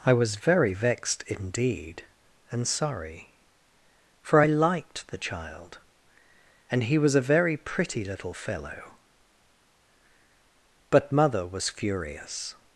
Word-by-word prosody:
I 130 - +6
was 120 -3 +2
very 165 - +3
vexed 115 +4 -1
indeed, 95 -3 -4 0.4
and 120 +1 -3
sorry, 90 - -4 0.8
for 155 - +6
I 150 - +8
liked 160 +2 +1
the - - -10
child, 80 +1 -9 0.9
and 125 0 +1
he 155 +8 +2
was 150 -2 +4
a 140 0 +3
very 165 0 +4
pretty 155 - -4
little 95 -2 -9
fellow, - - -10 1.9
but 145 - +5
mother 140 -11 +3
was 95 +1 -3
furious. 90 -9 -6
120 Hz, 115 wpm, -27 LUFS, 95-150 Hz, 1.9 s, I